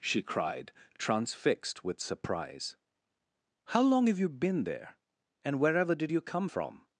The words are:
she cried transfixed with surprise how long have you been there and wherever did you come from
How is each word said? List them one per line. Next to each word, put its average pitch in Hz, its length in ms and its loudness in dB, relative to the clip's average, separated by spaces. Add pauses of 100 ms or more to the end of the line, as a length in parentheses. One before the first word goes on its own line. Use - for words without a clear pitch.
she - 200 0
cried - 520 -4 (240)
transfixed - 880 -2
with 90 160 -4
surprise 76 760 -6 (920)
how 233 140 2
long 254 260 6
have 202 120 2
you 190 80 2
been 156 380 0
there 76 320 -8 (480)
and 139 140 -2
wherever 170 360 4
did 156 160 -2
you 160 100 2
come 180 280 -4
from 73 420 -4 (140)